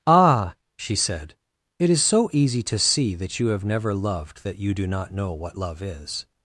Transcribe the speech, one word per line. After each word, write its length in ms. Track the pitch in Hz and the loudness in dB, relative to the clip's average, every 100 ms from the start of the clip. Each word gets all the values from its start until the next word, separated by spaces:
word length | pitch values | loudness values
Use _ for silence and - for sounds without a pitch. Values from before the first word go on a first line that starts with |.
| - | 6
"Ah," 480 | 175 180 123 92 - _ - | 6 6 4 -2 -8 _ -14
she 180 | - | -4
said, 400 | 104 - 85 78 _ _ _ _ _ | -2 -2 -4 -10 _ _ _ _ _
"it 100 | 175 | 2
is 140 | 160 | 4
so 260 | - 208 160 | 4 2 2
easy 300 | 147 139 120 | 2 2 0
to 160 | 107 107 | -2 0
see 360 | - - 117 | 0 0 0
that 240 | 87 92 - | -2 -6 -2
you 80 | 117 | 0
have 160 | 104 | 0
never 300 | 104 110 110 | 0 -2 -2
loved 520 | 98 104 90 78 - | -2 -2 -4 -8 -10
that 160 | 101 95 | -10 -4
you 140 | 101 | -2
do 140 | 101 92 | -2 -2
not 260 | 95 92 | -2 -4
know 200 | 95 98 | -6 -6
what 260 | 78 87 98 | -6 -10 -6
love 260 | 90 80 | -8 -6
is. 440 | 98 78 73 - - _ | -10 -10 -10 -12 -12 _